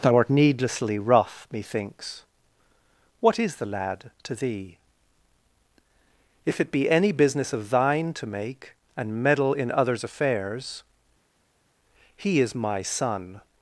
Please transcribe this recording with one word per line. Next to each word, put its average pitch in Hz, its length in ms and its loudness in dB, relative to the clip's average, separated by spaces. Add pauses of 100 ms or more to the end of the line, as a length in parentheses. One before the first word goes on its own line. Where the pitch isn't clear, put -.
Thou 123 140 6
art 120 140 6
needlessly 127 680 2
rough, 110 520 2
methinks. - 720 -8 (960)
What 226 180 4
is 220 200 -2
the 113 100 -6
lad 95 420 -6 (140)
to - 100 -8
thee?" 104 460 -8 (1600)
"If - 160 -2
it 156 120 -2
be 139 180 0
any 180 220 4
business 143 420 2
of 107 160 -6
thine 147 460 0
to - 100 -10
make 107 480 -8 (240)
and 110 240 -6
meddle 139 320 4
in 131 180 -2
others' 127 320 0
affairs, 117 800 -4 (1300)
he 190 240 0
is 120 160 2
my 107 260 -2
son." 92 600 -6 (220)